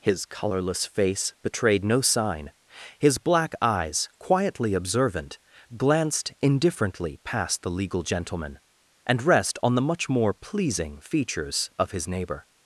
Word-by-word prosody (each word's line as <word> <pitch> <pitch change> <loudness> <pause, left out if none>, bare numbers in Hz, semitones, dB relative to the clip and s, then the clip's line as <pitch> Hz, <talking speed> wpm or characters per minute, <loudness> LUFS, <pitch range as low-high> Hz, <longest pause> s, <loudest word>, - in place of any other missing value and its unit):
His - - +1
colorless 95 -3 -2
face 95 0 0
betrayed 100 0 +2
no 120 +5 +3
sign; 100 - +2 0.5
his 145 -4 +5
black 165 +3 +2
eyes, 95 -10 +1
quietly 185 - +1
observant, 95 - -1 0.4
glanced 155 +4 +2
indifferently 110 - +1
past - - -1
the - - -5
legal 90 0 -3
gentleman, 85 -3 -5 0.5
and - - +2
rest - - +4
on 120 +1 +3
the 125 - +3
much 165 +5 -1
more 115 -7 +2
pleasing 90 - -3
features 75 - -2
of - - 0
his - - -4
neighbor. 90 0 -6
105 Hz, 135 wpm, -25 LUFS, 90-135 Hz, 0.5 s, his